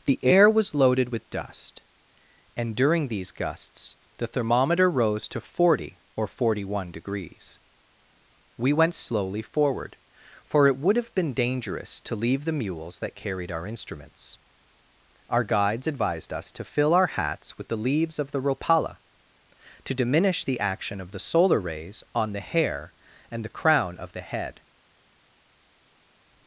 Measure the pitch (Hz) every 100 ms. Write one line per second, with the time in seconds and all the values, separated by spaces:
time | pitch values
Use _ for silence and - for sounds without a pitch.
0 | - 127 127 185 208 220 208 147 131 127
1 | 123 117 _ 92 - - - - _ _
2 | _ _ _ _ _ - 117 110 139 170
3 | 135 104 92 - 82 82 - - - -
4 | _ - 120 131 117 120 139 170 185 143
5 | 110 107 - 120 - - 175 143 73 -
6 | _ - 107 - 117 104 98 101 90 85
7 | 98 101 87 - - - _ _ _ _
8 | _ _ _ _ _ - 127 147 165 -
9 | - 110 95 101 107 151 147 101 78 -
10 | _ _ - - _ 151 139 131 160 220
11 | 233 - 160 123 120 131 107 80 - -
12 | - 107 117 135 151 156 101 82 82 -
13 | 110 - 104 95 87 82 90 113 - 73
14 | 69 - - - _ _ _ _ _ _
15 | _ _ - 120 110 107 101 117 156 139
16 | 101 82 - 78 - - 110 - 147 170
17 | 185 - 76 - - - - 110 117 147
18 | 160 160 139 139 139 135 - 165 110 -
19 | _ _ _ _ _ _ - - - 127
20 | 120 147 196 180 - 127 101 95 - 98
21 | 92 98 - 165 185 131 90 78 82 110
22 | - 120 110 101 - 165 131 71 78 _
23 | - - - 117 107 - 160 147 90 87
24 | 92 90 - 117 82 - _ _ _ _
25 | _ _ _ _ _ _ _ _ _ _
26 | _ _ _ _